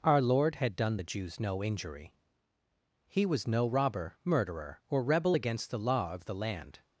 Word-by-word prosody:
Our 150 -2 +7
Lord 140 +5 +4
had 125 -8 -1
done 110 +2 0
the 95 - -4
Jews 90 +2 -7
no 100 -3 -2
injury. 90 -9 -5 0.9
He 200 +1 +2
was 140 - -1
no 120 +1 +2
robber, 125 -10 0
murderer, 90 - -1
or 135 -3 +1
rebel 165 +6 +3
against 120 -9 -1
the 125 - -3
law 120 -5 0
of 90 -1 -11
the - - -5
land. 100 -5 -6
115 Hz, 180 wpm, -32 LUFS, 95-140 Hz, 0.9 s, Our